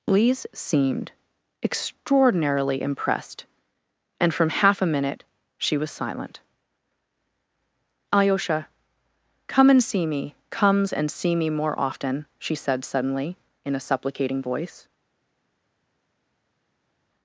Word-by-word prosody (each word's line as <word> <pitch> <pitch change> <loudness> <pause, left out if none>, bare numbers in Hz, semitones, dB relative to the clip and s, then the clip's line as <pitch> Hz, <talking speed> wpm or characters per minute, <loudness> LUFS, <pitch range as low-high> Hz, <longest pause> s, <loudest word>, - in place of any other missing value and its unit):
Lise 230 +6 +3
seemed 140 -5 -1 0.5
extraordinarily 145 - +2
impressed 140 0 -3 0.7
and 170 -2 +3
from 165 -1 +2
half 200 +4 +4
a - - +3
minute 140 -4 -1 0.3
she 150 - +1
was 150 +1 -3
silent. - - -7 1.7
"Alyosha, 195 -6 +2 0.8
come 270 0 +7
and 260 -2 +8
see 195 -6 -1
me, 145 -2 -4
comes 200 -2 +3
and 150 0 -1
see 170 +3 -1
me 165 -2 0
more 155 0 -1
often," 135 +1 -3
she 160 - -3
said 135 -3 -2
suddenly, 135 +7 -3 0.3
in 140 -1 -2
a - - -3
supplicating 135 0 -2
voice. 135 +7 -6
155 Hz, 105 wpm, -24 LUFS, 135-195 Hz, 1.7 s, and